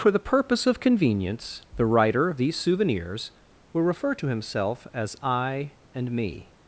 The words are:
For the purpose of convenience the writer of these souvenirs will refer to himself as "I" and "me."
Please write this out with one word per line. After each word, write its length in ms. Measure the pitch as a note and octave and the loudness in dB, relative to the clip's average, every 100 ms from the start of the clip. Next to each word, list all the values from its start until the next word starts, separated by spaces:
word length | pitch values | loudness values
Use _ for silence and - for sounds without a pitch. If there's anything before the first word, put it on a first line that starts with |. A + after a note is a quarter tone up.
For 80 | G#3+ | 4
the 80 | G3 | 2
purpose 480 | - C4+ C4+ A#3+ | 0 0 2 0
of 140 | B3+ A#3+ | 2 2
convenience 800 | C4 A#3+ C#3+ G2+ F#2 A2 - - - | 2 4 2 2 -2 -6 -10 -16 -14
the 100 | - | -2
writer 420 | A#2 A2+ A2 A#2 F3 | 4 6 4 4 0
of 100 | C#3 | 0
these 200 | C3 - | -2 0
souvenirs 760 | E3+ F#3 G3+ G2 E2+ G2+ - - _ - _ | 0 2 2 0 -4 -10 -12 -18 _ -20 _
will 120 | E3 | 0
refer 320 | E3+ F3 C#4+ | 0 0 -4
to 100 | C#4 | -2
himself 640 | C#3+ A2+ G2+ A2+ G2 B2+ - | -2 -4 -4 -2 -2 -4 -8
as 200 | B2+ G#2+ - | -6 -6 -4
"I" 540 | C3+ B2 B2+ C3+ C#3+ - - | -2 -2 -2 -4 -8 -12 -14
and 160 | C3 B2+ | -8 -4
"me." 420 | A#2+ G#2 F2+ - _ | -2 -4 -6 -16 _